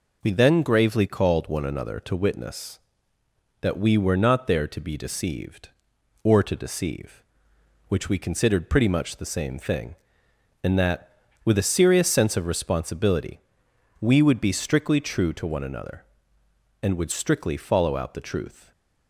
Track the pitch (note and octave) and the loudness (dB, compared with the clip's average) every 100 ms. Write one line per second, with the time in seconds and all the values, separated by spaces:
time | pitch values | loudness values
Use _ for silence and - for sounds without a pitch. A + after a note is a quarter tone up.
0 | _ _ A2+ F#2+ C3 E3+ C3+ A2 A2+ A2 | _ _ -2 4 6 6 4 4 4 2
1 | G2 - F#2 E2 - D#2 C#2 C#2 A1+ G#1+ | 0 2 2 2 0 -4 -4 -4 -6 -10
2 | - F2+ G2 A1 A#1 - - - _ _ | -6 -2 -2 -2 -10 -12 -14 -18 _ _
3 | _ _ _ _ _ _ G2 - G#2+ G#2+ | _ _ _ _ _ _ -4 0 2 4
4 | F#2 F#2 A2+ B2+ - E2 D2+ - D#2+ D2 | 4 4 4 2 0 0 0 -6 -8 -8
5 | - - F#2+ B1+ - - - _ _ _ | -8 -6 -6 -6 -12 -16 -20 _ _ _
6 | _ _ A2 G#2+ - F2 - - F2 - | _ _ 4 4 4 -4 -6 -6 -6 -6
7 | - - _ _ _ _ _ _ _ F#2+ | -14 -20 _ _ _ _ _ _ _ -4
8 | - G2 - E2+ A#2 G2 E2 C#3+ A2 F2 | -2 -4 -2 0 2 2 2 2 2 0
9 | - - - - C#2 C2+ - D#2 A#1 - | -4 -10 -8 -6 -6 -6 -4 -6 -6 -18
10 | _ _ _ _ _ _ F2+ F#2+ F2+ E2+ | _ _ _ _ _ _ 0 2 2 -2
11 | - _ _ _ - G2+ - - F3+ F#3 | -8 _ _ _ 0 0 0 2 4 4
12 | F3 - A2 - E2+ D#2+ - E2+ - D#2+ | 2 2 2 0 -4 -6 -2 -4 -4 -2
13 | G2+ E2+ - - _ _ _ _ _ _ | 0 0 -4 -16 _ _ _ _ _ _
14 | A2 C#3 D3+ A#2 G#2 F#2 - D3+ - D3 | 2 4 4 2 0 -2 0 -2 0 -2
15 | - - E2+ D2+ E2+ D2+ C2+ B1 G1+ - | -2 -2 -2 -2 -6 -6 -6 -10 -12 -16
16 | _ _ _ _ _ _ _ _ G2+ F2 | _ _ _ _ _ _ _ _ -2 -2
17 | E2 - - D3+ - C#2 - G2+ E2+ C2+ | -4 -4 -2 -2 -2 -6 0 2 2 -2
18 | B1+ C#2+ - E2 - - _ _ _ _ | -6 -10 -8 -8 -8 -16 _ _ _ _